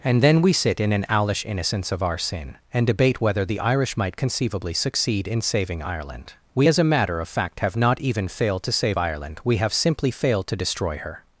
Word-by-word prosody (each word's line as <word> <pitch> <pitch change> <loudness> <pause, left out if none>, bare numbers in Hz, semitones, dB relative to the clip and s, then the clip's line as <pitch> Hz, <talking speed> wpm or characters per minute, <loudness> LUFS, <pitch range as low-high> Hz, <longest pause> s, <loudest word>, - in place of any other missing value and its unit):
And 125 -2 +3
then 155 +4 +7
we 185 +1 +5
sit - - +2
in 105 -1 +1
an 100 -1 0
owlish 105 -2 +1
innocence 100 -1 -3
of 95 -1 -4
our 85 -3 -1
sin, 80 -9 -5 0.2
and 120 -1 +1
debate 130 +1 +3
whether 105 -3 +1
the 105 0 -4
Irish 125 -2 +1
might 90 -1 -2
conceivably 110 -8 -3
succeed 115 -4 0
in 115 +2 -2
saving 95 -8 -2
Ireland. 75 -7 -9 0.2
We, 140 +5 +6
as 165 +1 +5
a 170 - +5
matter 105 - +2
of 80 - -7
fact, - - -4
have - - -1
not 120 +2 +3
even 110 -8 -2
failed 95 -3 -2
to 125 - -4
save 100 -5 +1
Ireland. 80 -3 -4
We 120 -1 +2
have 110 -1 -1
simply 155 -5 +2
failed 115 -7 -1
to - - -3
destroy - - -3
her. - - -11
105 Hz, 220 wpm, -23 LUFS, 90-125 Hz, 0.2 s, then